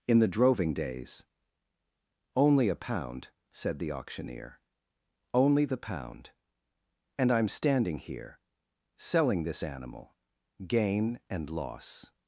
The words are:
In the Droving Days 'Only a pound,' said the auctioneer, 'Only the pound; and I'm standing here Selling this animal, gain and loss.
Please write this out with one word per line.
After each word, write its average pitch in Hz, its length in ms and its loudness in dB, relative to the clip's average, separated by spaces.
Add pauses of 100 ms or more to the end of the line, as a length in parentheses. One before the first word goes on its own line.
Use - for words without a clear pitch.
In 117 120 6
the 110 80 6
Droving 95 460 2
Days 64 500 -6 (1120)
'Only 139 340 4
a 85 60 0
pound,' 65 540 -6 (220)
said 78 280 -4
the 76 120 -4
auctioneer, 60 680 -10 (760)
'Only 143 320 4
the 131 120 -2
pound; 62 540 -8 (880)
and 127 140 4
I'm 113 160 4
standing 117 500 0
here 58 420 -12 (580)
Selling 123 460 2
this 80 220 -4
animal, 64 520 -10 (520)
gain 110 600 0
and 80 200 -4
loss. 67 600 -8 (160)